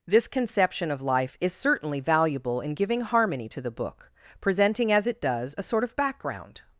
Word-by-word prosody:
This 220 +6 +6
conception 205 - 0
of 140 -2 -5
life 130 -1 0
is 180 0 +3
certainly 155 - +1
valuable 135 -5 +1
in 150 +3 -5
giving 200 +9 -1
harmony 215 - +1
to 140 - -9
the 125 -3 -6
book, - - -9 0.3
presenting 205 +3 +2
as 210 +2 +4
it 240 -1 -2
does 125 +3 -2
a 200 - -2
sort 225 +3 +2
of 235 - -16
background. 275 -1 -4
185 Hz, 185 wpm, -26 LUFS, 140-225 Hz, 0.3 s, This